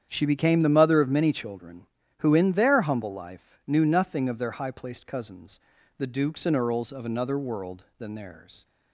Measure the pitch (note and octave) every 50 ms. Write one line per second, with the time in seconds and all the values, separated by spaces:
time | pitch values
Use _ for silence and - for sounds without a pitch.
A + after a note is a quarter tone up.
0 | _ _ - - D3+ C#3+ D3 C#3+ - E3 E3 E3 D#3+ D3 D3 D#3 D#3 D#3+ D#3+ D3+
1 | D3 C3 C3+ D3 D#3+ D#3 C3+ - - G#2+ G2+ F#2 F2+ E2+ E2+ F2 G2 _ _ _
2 | _ _ _ _ - D3+ D3+ D#3+ F#3 G3 F3+ F#3+ A3+ C4+ C#4+ C4 F3 D3+ C3+ A#2+
3 | A2 G#2 G2 F#2+ F2 F2 F#2 - _ _ _ _ _ - C#3+ D#3 D#3+ D3+ D#3+ F3+
4 | F#3 - - D3 C3 B2+ A#2+ A2+ B2 A#2 - - C#3 C3 B2+ - - B2+ A#2+ -
5 | - - - C3 A2+ - F#2+ F2 F2 F2 - _ _ _ _ _ _ _ _ -
6 | C3+ B2+ A#2+ C3+ C#3 D3+ D#3 - - F3 D#3 C3 A#2+ A#2+ A#2 A#2+ A#2 - C#3 C3+
7 | A#2 A#2 A2+ A#2+ B2 B2 C#3 C#3+ C#3 B2+ A2+ G2+ F#2+ F#2 F#2 F#2 _ _ _ _
8 | A#2 G#2 G#2+ G#2+ G#2 F#2 E2 - - - - - _ _ _ _ _ _